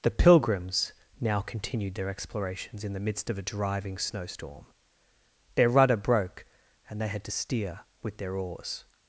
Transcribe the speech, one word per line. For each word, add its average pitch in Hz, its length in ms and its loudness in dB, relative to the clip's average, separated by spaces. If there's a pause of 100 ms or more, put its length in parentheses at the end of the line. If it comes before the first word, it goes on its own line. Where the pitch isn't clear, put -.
The 117 80 2
Pilgrims 104 800 6 (260)
now 107 220 0
continued 101 520 -4
their 95 160 -4
explorations 98 760 -6
in 101 100 -4
the 98 60 -4
midst 104 300 -2
of 101 80 -2
a 98 60 -8
driving 98 560 -4
snowstorm. 78 680 -8 (880)
Their 120 160 6
rudder 127 280 6
broke, 104 480 0 (440)
and 107 100 -8
they 107 80 -2
had 101 180 -4
to - 60 -6
steer 98 520 -4 (200)
with 104 160 -6
their 95 180 -4
oars. - 500 -6 (240)